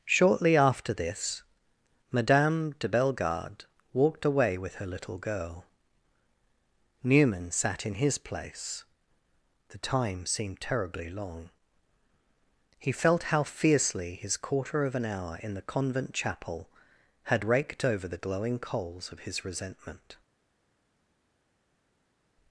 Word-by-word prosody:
Shortly 175 -3 +6
after 135 -3 +4
this - - -4 0.7
Madame 145 +5 +4
de 115 - -2
Bellegarde 105 -7 0 0.3
walked 150 +4 +2
away 135 -10 +3
with 95 -1 -9
her 100 - -8
little 90 0 -9
girl. 90 -4 -6 1.4
Newman 125 -10 +5
sat 95 +5 0
in 105 -2 -4
his 145 +3 +2
place; - - -8 0.9
the - - -16
time 110 -10 -2
seemed 95 +1 -2
terribly 85 0 -4
long. 90 -3 -11 1.3
He 135 - -1
felt 165 +6 +3
how 150 -1 +4
fiercely 125 - +2
his 100 0 -2
quarter 140 +2 -1
of 130 - -3
an 125 -2 -1
hour 90 -6 -6
in 110 -2 -6
the 95 - -8
convent 130 +3 -3
chapel - - -4 0.6
had 110 -3 +1
raked 125 +7 +1
over 105 -8 +1
the 90 -1 -9
glowing 110 +6 -3
coals 90 -4 -6
of - - -16
his - - -6
resentment. - - -10
115 Hz, 115 wpm, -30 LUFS, 95-135 Hz, 1.4 s, Shortly